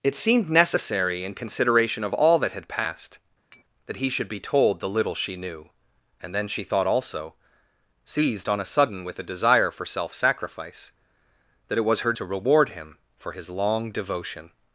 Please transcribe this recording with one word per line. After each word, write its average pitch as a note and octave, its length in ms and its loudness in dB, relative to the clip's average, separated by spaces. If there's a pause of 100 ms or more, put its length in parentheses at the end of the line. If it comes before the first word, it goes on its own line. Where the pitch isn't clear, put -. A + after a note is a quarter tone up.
It C#3 120 2
seemed A3 340 2
necessary, G#2 720 2
in F#2+ 120 -8
consideration A#2 680 2
of G2 120 -2
all D#3+ 260 6
that A2 140 -2
had F#2 160 -12
passed, - 480 -8 (680)
that G2 100 -8
he C3 140 -4
should A2+ 180 -4
be G#2 120 -8
told A2+ 400 2
the G2 80 -4
little G2+ 260 0
she F#2 220 -6
knew; E2+ 340 -10 (500)
and F2+ 140 -10
then G#2 120 0
she G2+ 180 -6
thought F#2+ 220 2
also, F#2 460 -2 (720)
seized B2+ 420 0
on G#2 140 0
a F#2+ 100 -4
sudden G#2+ 340 2
with F2+ 140 -8
a F2+ 120 -10
desire G2+ 400 4
for - 160 -8
self F2 260 -4
sacrifice, - 800 -4 (760)
that A2 100 0
it A2 60 2
was A2 160 4
her A#2 140 2
to G#2+ 100 -6
reward A2 440 4
him D#2 280 -14 (220)
for E2+ 140 -8
his E2+ 140 -10
long G#2 440 0
devotion. F#2 580 -6 (240)